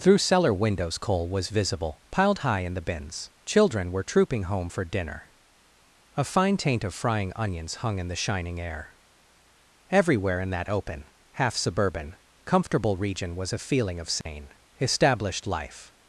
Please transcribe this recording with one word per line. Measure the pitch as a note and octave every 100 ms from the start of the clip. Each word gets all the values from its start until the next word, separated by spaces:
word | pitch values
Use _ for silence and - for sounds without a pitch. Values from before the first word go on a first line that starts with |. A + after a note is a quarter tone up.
Through | F3+ G3+
cellar | - F#3 E3
windows | F#2 G#2+ F#2 E2+ -
coal | - F#2 E2+
was | F#2+ F2+
visible, | G2+ F#2+ - E2 - _
piled | - G3 G3
high | C#3 G2
in | F2+
the | F2+
bins; | E2 E2+ - - - _
children | - G#3 G#3 G#2+ F2
were | F#2
trooping | - F#3+ G3 A#2+
home | F2 G2+
for | F2 -
dinner; | E2+ G2+ E2 C#2+ - _ _ _ _ _ _ _ _
a | -
fine | C#3 F#3+ F#3+
taint | G3 D3+ A#2
of | G2+
frying | - B2 A2 F#2+
onions | G2+ A2 E2+ E2 -
hung | A#2 G2
in | F2
the |
shining | F2 - F#2+ E2+ F2
air. | E2+ D2+ - - _ _ _ _ _ _ _ _ _
Everywhere | F#3+ E3+ A#2 F#2+ F2+
in | F#2+
that | F2+ E2+
open, | G2+ - D2 - _ _
half | - B2+ -
suburban, | - F#2 G2 E2+ D2 - _ _
comfortable | - F#3 - C#3+ G#2+
region | F2+ G2+ F#2+ F2+
was | F2 F#2
a | A2
feeling | - C3+ G#2 F2
of | E2
sane, | - E2 D2+ C#2+ - _ _
established | C3 - D3 A#2 G2+ -
life. | G#2 E2 C#2+ - - _